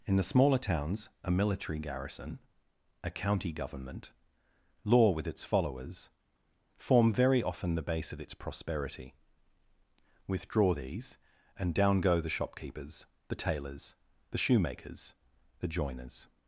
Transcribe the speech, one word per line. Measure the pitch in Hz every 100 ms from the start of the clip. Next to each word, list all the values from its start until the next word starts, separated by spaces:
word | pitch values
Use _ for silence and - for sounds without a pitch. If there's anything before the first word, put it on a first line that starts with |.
| -
In |
the | 98
smaller | 92 127 143 131
towns | - 80 76 101 - _
a | 90
military | 90 104 95 - 78
garrison, | 76 67 65 - 67 131 _ _ _ _ _ _
a | -
county | - 98 101 85
government, | 76 67 69 65 73 - _ _ _ _ _ _ _
law | 104 120 110
with | 80 78
its | -
followers, | - 104 80 65 65 90 - _ _ _ _ _ _
form | _ - 127 113
very | 107 127 131
often | 90 - 90
the | 82
base | 73 82 -
of | 73
its | 76
prosperity; | - - - - 78 67 - 65 _ _ _ _ _ _ _ _ _ _ _ -
withdraw | 95 - 110 95
these, | 76 65 90 - - _ _ _ -
and | 92
down | 85 101 98
go | 90 85
the | 80
shopkeepers, | - 78 - 73 73 73 - - _ _
the |
tailors, | - 87 76 69 69 - - _ _ _
the | -
shoemakers, | - 120 78 62 - - - _ _ _ _ _
the | 87
joiners. | 85 71 64 62 - - _